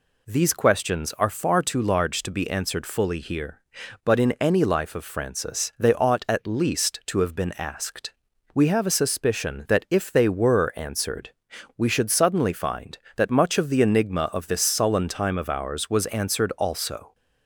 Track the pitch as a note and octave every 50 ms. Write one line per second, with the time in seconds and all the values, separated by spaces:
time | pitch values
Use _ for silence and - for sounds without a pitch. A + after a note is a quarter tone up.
0 | _ _ _ _ _ - G#2 C#3+ F3 E3+ - - - A#2 G2+ - - - F#2 E2
1 | D#2 - - - G2 G#2+ - - - E3 F3 F3+ E3 - - B2+ A2+ G#2 G2 F2+
2 | F2 D#2+ D2+ - - G2 F2+ F#2+ F#2 - D#2+ F#2+ F#2 - - E2+ - - - -
3 | G#2 F2+ F2 E2 D2+ - E2+ D#2+ D2+ D2 - _ _ _ _ - - - - -
4 | _ A#2 A2+ A#2 B2 B2 - _ - D#3 F3+ F#3+ D#3 G2+ F2 D2+ D#2 - - E2+
5 | - - - - C#2 C2 C2 - - - - - - - _ - A2+ A#2 A#2 -
6 | B2+ B2+ B2 A#2 - - A2+ - _ - G#2+ C3 F3 - - - - - - -
7 | _ - - G2+ F2+ F2 E2 F#2+ F#2 F2+ - - E2 D2+ C#2+ - - - - -
8 | - - _ _ _ _ _ _ _ _ _ C#3 D3 D#3 F#3+ A3+ G#3 F#3+ - -
9 | C#3+ C3 - - - B2+ A2 - - E2+ C#2 C#2+ C#2+ - A2 G2+ - _ E3+ F#3+
10 | - - - B2+ A#2+ G#2+ F#2 F#2 A2+ B2+ B2 G#2 E2+ D#2 - - D#2+ D2 C#2 -
11 | - - B1 - - - _ _ _ _ - - - - _ - A#2 A#2 - -
12 | A#2+ G#2+ - - E3 F#3 F#3 F3+ C3 G2 F2 - - C#2+ B1 B1 - - - -
13 | _ - _ - A2 - B2 C3+ - F3 - - E3 C#3 C3+ C3 B2 G#2+ G#2+ A2
14 | G#2+ G2+ F#2 E2+ D#2+ D#2 - F#2 F2 - F2+ - - - - - A#2 A2 G#2+ F#2+
15 | F2+ E2+ - - G2+ G2 F#2+ F2+ E2+ E2+ C#2+ C2+ C2+ C2+ D2 D2+ - _ G#2+ G#2+
16 | G2 - - A2 G2+ G2 - - A2 G2 - - - F2+ D#2+ - - - - A1
17 | - - _ _ _ _ _ _ _